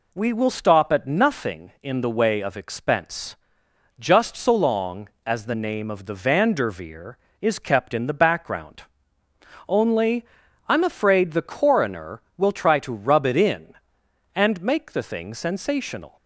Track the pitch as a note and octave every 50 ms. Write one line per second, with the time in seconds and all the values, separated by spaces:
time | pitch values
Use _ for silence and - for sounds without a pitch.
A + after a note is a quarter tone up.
0 | _ _ _ F3 G#3+ A#3+ A#3 A3 B3+ B3+ - - - G3 E3 D#3 D3+ - D#3 C#3+
1 | - C3 C#3+ F3+ B3+ D4 - - - A2+ E2+ D#2+ E2 F2+ _ _ - C#3 C3 B2+
2 | A#2+ A#2+ A2+ A2+ A#2 A2+ G#2+ G#2 G2 G2 F2+ G2+ - - - - _ - A#2+ G2
3 | E2 - - - - - - _ _ _ _ _ _ _ _ _ _ _ _ -
4 | A2+ - F3 G#3+ A#3+ - - - - B3+ A#3 G#3+ E3+ C3+ A2 G2 F#2 F2+ F2+ G2+
5 | G#2 - _ _ _ A#2 A#2 A#2 G2+ A#2 A#2 A2+ A2 G#2+ G#2+ G#2+ G#2+ G#2+ G#2+ G2
6 | G2 G2+ G#2 F#2+ F#2 C3 C#3+ F3+ G#3+ A3+ G#3 C#3+ B2 A2+ F#2+ F2+ F2+ D#2+ D#2+ D#2+
7 | E2+ G#2+ B2 _ _ _ _ _ - A3 - - - - D3 B2+ - - - A2+
8 | A#2 C3+ D3+ C#3 E3 E3 E3+ E3 _ - G#2 E2 D#2 D2 - - - _ _ _
9 | _ _ _ _ _ _ _ _ _ - - - - - F#3 G#3 A3+ A#3 A3+ A3
10 | A3+ A3+ A#3+ A#3+ A#3 _ _ _ _ _ _ _ _ - B3 D#4 F4 F4 - -
11 | - G3+ F#3+ F#3 F#3 E3+ D3+ E3+ - - - - - D4 C4+ G#3+ B2+ G2+ F#2+ E2+
12 | D#2 D#2+ G2 - _ _ _ - F#3 G3+ G3+ - - E3+ D#3 C#3+ - - A#2+ G#2
13 | G2+ B2+ D3 D#3 C3+ C3 B2 D3+ G#3 G3 A2 E2 D#2+ - - _ _ _ _ _
14 | _ _ _ _ _ _ _ F#3 G3+ A3+ A3 F3 E3+ A3 D4 D#4+ _ - - C#3
15 | A2+ - G#2+ F2 E2+ G2 A2+ - - E3+ G3 G3 - - C#4+ C#4 - - - G2+
16 | D#2+ C2+ _ _ _